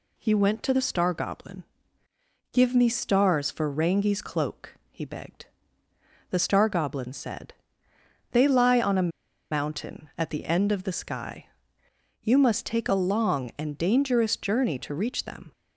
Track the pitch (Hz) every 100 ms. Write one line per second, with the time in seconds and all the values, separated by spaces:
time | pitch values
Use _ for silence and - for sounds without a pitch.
0 | _ _ - 214 202 214 - 262 - -
1 | 175 170 110 82 - - - _ _ _
2 | _ _ _ _ _ 247 247 247 240 -
3 | - 190 196 156 143 - 151 143 170 196
4 | 202 196 - 170 139 - - - _ -
5 | - - - _ - _ _ _ _ _
6 | _ _ _ 180 - 196 214 185 147 139
7 | 127 131 127 95 - - _ _ _ _
8 | _ _ _ 233 285 254 247 247 202 190
9 | 175 - _ _ _ 151 147 156 104 -
10 | - - 165 - - 170 202 202 185 -
11 | - 127 - - - _ _ _ _ _
12 | _ _ - 269 269 214 - 233 226 196
13 | 185 214 226 143 123 - 156 143 175 247
14 | 277 247 220 - - 233 247 131 - 147
15 | 233 - - - - _ _